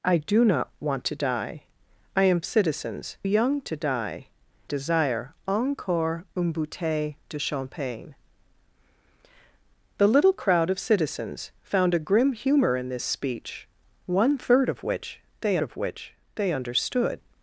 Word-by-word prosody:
I 180 -1 +4
do 205 +9 +3
not 210 -7 +3
want 140 -4 -2
to - - 0
die. - - -3 0.5
I 195 - +5
am 180 -2 +4
citizens 165 -9 -1
young 230 +8 +2
to 160 - -5
die, 130 - -3 0.4
desire 140 -3 -1
encore 185 -8 -1
une 175 -2 0
bouteille 155 -1 -3
de 150 - -6
champagne!" 135 -3 -5 1.8
The 200 - +6
little 320 - +6
crowd 180 - +2
of 190 - 0
citizens 190 - -1
found 185 -3 +2
a - - +3
grim 220 - +3
humor 265 - +3
in 125 0 -5
this 125 -1 -4
speech, 125 -4 -4 0.4
one 220 +11 +3
third 250 +1 +4
of - - -4
which - - -4 0.2
they - - +2
of - - -5
which - - -6 0.2
they 200 -4 0
understood. 130 - 0
175 Hz, 135 wpm, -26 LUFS, 150-215 Hz, 1.8 s, The